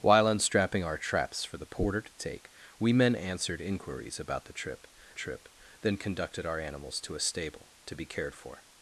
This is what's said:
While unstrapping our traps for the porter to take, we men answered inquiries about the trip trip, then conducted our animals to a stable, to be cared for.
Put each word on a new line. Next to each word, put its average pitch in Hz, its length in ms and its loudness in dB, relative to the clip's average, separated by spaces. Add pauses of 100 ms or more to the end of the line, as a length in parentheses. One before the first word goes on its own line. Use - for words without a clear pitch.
While 107 240 10
unstrapping 104 580 4
our 78 140 -2
traps - 480 -2
for - 120 -12
the - 100 -10
porter 101 340 0
to - 160 -18
take, - 320 -8 (300)
we 113 120 4
men 123 240 6
answered 90 460 -4
inquiries 71 580 -6
about 67 260 -4
the - 80 -18
trip - 340 -10 (260)
trip, - 340 -10 (320)
then 101 160 2
conducted 90 500 -4
our 80 140 -2
animals 73 400 -8
to 80 160 -10
a - 40 -6
stable, - 520 -4 (120)
to - 120 -12
be 80 80 -8
cared 73 300 -6
for. - 280 -16 (200)